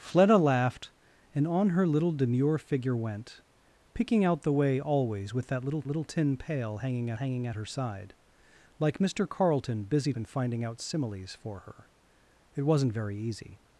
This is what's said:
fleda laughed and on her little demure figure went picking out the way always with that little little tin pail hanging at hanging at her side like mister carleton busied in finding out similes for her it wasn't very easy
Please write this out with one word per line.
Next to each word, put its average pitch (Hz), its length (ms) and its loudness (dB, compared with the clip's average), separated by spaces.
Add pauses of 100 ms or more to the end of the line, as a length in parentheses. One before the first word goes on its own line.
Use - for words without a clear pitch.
fleda 196 360 6
laughed 131 540 2 (420)
and 143 140 2
on 185 220 2
her 180 180 2
little 160 240 2
demure 139 460 2
figure 127 400 -2
went 113 440 -8 (520)
picking 220 320 2
out 175 160 2
the 156 100 0
way 139 300 2
always 120 500 -2
with 127 160 -4
that 131 160 -4
little 143 220 -4
little 147 200 -4
tin 143 320 0
pail 117 420 -6
hanging 120 320 -4
at 113 100 -6
hanging 127 300 -4
at 113 100 -6
her 107 120 -8
side 101 480 -8 (640)
like 156 200 0
mister 190 280 0
carleton 127 580 0
busied 131 320 0
in 113 80 -6
finding 120 400 -4
out 117 160 -8
similes 104 560 -6
for 101 240 -12
her - 260 -20 (680)
it 143 100 -2
wasn't 139 260 4
very 104 240 -4
easy 107 440 -8 (180)